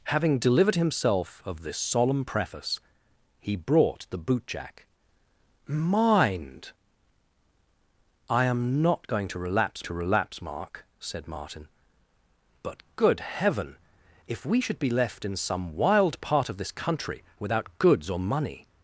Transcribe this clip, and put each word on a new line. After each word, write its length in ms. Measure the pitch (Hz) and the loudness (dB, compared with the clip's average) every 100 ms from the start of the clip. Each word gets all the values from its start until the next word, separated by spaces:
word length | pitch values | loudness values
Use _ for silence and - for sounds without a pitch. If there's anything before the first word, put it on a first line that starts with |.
Having 340 | - 147 160 135 | 0 0 2 2
delivered 360 | 123 123 196 | 4 4 4
himself 640 | 170 170 - 123 98 80 - | 2 0 0 2 2 -2 -10
of 160 | - 82 | -12 -10
this 160 | 80 - | -8 -8
solemn 480 | - 120 123 139 | -2 2 2 2
preface, 540 | 131 104 90 76 - - _ _ _ _ _ _ | -2 -2 -4 -8 -8 -8 _ _ _ _ _ _
he 160 | - | -4
brought 520 | 101 82 160 98 - - | -4 2 4 4 0 -10
the 80 | - | -8
bootjack. 680 | 82 127 - 73 - - _ _ _ _ _ _ _ _ - | -2 -4 -4 -10 -10 -18 _ _ _ _ _ _ _ _ -6
'Mind! 1040 | 151 165 202 226 208 123 90 69 65 - _ _ _ _ _ _ _ _ _ _ _ _ _ _ _ - | -2 0 2 4 6 4 0 -8 -14 -20 _ _ _ _ _ _ _ _ _ _ _ _ _ _ _ -2
I 160 | 120 | 2
am 360 | 127 120 120 139 | 2 2 0 2
not 260 | 165 170 - | 2 0 -2
going 200 | 107 98 | -2 -2
to 100 | 90 | -4
relapse 460 | 90 98 101 - | 0 0 0 -4
to 100 | - | -8
relapse, 480 | 85 85 104 - - | -4 2 2 0 -8
Mark,' 440 | 82 73 85 - _ _ | -10 -8 -10 -14 _ _
said 280 | - 85 78 | -10 -10 -8
Martin; 400 | 76 73 78 76 _ _ _ _ _ _ _ _ _ | -10 -10 -14 -18 _ _ _ _ _ _ _ _ _
'but, 180 | 101 - _ | -10 -10 _
good 240 | - 214 117 | 2 4 4
Heaven, 580 | - - 196 117 73 69 _ _ _ _ | -4 0 0 0 -6 -12 _ _ _ _
if 220 | - 87 135 | -8 -6 0
we 120 | 240 | 0
should 220 | - 170 | 0 -2
be 100 | 135 | 0
left 360 | 120 120 - | 2 0 -2
in 100 | 101 | -6
some 380 | 98 - 92 87 | -6 -4 -4 -4
wild 480 | 78 143 214 185 - | 0 2 4 2 -2
part 280 | - 147 127 | 0 0 0
of 80 | 98 | -6
this 140 | 95 | -8
country 540 | - - 160 - 69 - _ | -6 -4 -4 -6 -10 -14 _
without 400 | 101 110 - _ | -2 -2 -2 _
goods 300 | 180 117 92 | 6 6 2
or 120 | 90 | -2
money! 480 | 92 143 120 67 _ _ | 0 -2 -4 -8 _ _